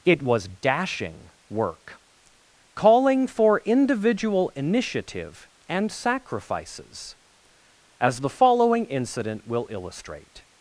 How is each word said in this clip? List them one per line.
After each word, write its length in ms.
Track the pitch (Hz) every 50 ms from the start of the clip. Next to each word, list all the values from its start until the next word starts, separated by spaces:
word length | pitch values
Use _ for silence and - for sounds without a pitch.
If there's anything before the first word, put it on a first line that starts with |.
| _
It 180 | 180 170 139 139
was 240 | 123 120 110 90
dashing 840 | 95 95 - - 131 135 156 190 - - - 107 85 80 73 78 87 _ _ _ _
work, 520 | 104 107 110 90 80 _ _ - - - _ _ _ _ _ _ _ _ _ _ _ _ _ _ _
calling 520 | - - 214 226 247 262 269 269 262 262
for 340 | - - - 220 214 208 - -
individual 840 | 202 226 269 277 247 277 214 196 233 240 190 220 220 202 185 185 - _
initiative 960 | 135 135 156 202 247 226 - - 120 98 - - 95 82 80 - - - _ _ _ _
and 240 | - 160 190 208 214
sacrifices, 1300 | - - - 240 247 262 - - - 101 - - 98 82 73 - - - - - - - - - - _ _ _ _ _ _ _ _ _ _ _ _ _ _ _ _ _
as 200 | 123 127 123 120
the 100 | 135 135
following 560 | - - 262 254 240 240 233 233 233 233 226
incident 600 | - 139 131 123 - - 123 107 110 110 104 _
will 200 | 113 117 120 120 -
illustrate. 760 | 110 98 90 92 - - - - 78 73 69 _ _ - _ _ _ _